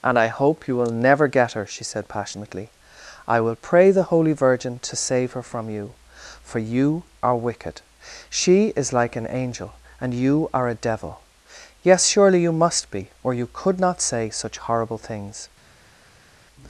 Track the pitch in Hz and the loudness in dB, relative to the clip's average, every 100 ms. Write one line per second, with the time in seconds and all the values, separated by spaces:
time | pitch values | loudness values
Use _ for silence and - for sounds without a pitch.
0 | 123 123 113 - 139 156 - 123 120 117 | 2 2 2 2 0 0 -4 -2 -2 2
1 | 127 143 143 131 120 110 98 - - 110 | 4 4 4 2 0 -2 -10 -10 -10 -10
2 | - 107 98 104 104 92 110 _ _ - | -8 -8 -8 -12 -12 -12 -14 _ _ -20
3 | - - - 117 113 113 - 175 190 196 | -20 -14 -2 0 0 -4 2 6 6 6
4 | 170 170 160 147 131 127 127 120 - 123 | 2 2 2 2 2 2 -2 -8 -8 -8
5 | - 127 123 127 120 120 110 107 104 - | -2 -2 -2 -6 -10 -10 -6 -8 -10 -14
6 | - - - - - 117 110 123 139 160 | -20 -20 -20 -20 -6 -6 -2 0 0 0
7 | - _ 120 123 120 110 - - _ _ | -8 _ -2 0 -2 -6 -12 -14 _ _
8 | - - - - - 185 214 - 131 123 | -20 -20 -10 -2 4 4 4 0 0 0
9 | 120 123 113 127 127 120 92 - - - | 0 -2 -6 -4 -6 -8 -12 -14 -20 -8
10 | 127 123 131 147 160 135 123 113 117 110 | -6 0 0 2 0 -2 -2 -2 -4 -4
11 | 80 - _ _ _ - - _ 175 185 | -8 -14 _ _ _ -20 -20 _ 4 4
12 | - - 196 185 170 160 170 - - 98 | 4 4 6 6 2 2 0 0 -6 -10
13 | 95 _ 127 123 120 - 190 185 185 175 | -12 _ -4 -4 -6 -4 -2 0 -2 -2
14 | - 120 110 - 110 - - 117 113 110 | -4 -2 -4 -6 -10 -10 -2 -2 -2 -8
15 | - 107 101 - - _ _ _ _ _ | -10 -10 -10 -14 -20 _ _ _ _ _
16 | _ _ _ _ _ - | _ _ _ _ _ -20